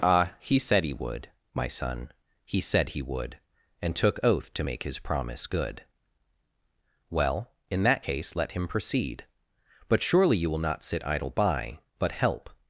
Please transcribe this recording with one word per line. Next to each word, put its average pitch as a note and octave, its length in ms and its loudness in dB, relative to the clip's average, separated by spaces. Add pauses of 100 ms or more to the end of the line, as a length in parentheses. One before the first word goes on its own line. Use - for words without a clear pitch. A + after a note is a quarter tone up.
"Ah, F2 360 4
he - 180 0
said G2+ 260 4
he D2 100 -4
would, A#1+ 360 -6 (240)
my B1+ 140 -2
son, B1 440 -2 (320)
he - 160 -2
said - 300 2
he C#2+ 120 -6
would, B1+ 360 -6 (440)
and E2+ 140 -2
took - 280 2
oath G2+ 300 2
to - 100 -2
make C2 220 -4
his C#2 160 -6
promise A#1+ 460 -4
good." C2+ 380 -4 (1300)
"Well, D#2 420 -2 (180)
in F#2+ 140 0
that B2+ 200 2
case, - 340 -4
let E2 160 -2
him F2+ 160 -4
proceed." - 580 -2 (640)
"But A2 140 4
surely F3 360 4
you E2 120 0
will D#2 100 0
not D#2 240 -2
sit - 220 -4
idle D2 240 -2
by, G#2 500 0 (200)
but F2+ 120 0
help?" - 380 -2 (200)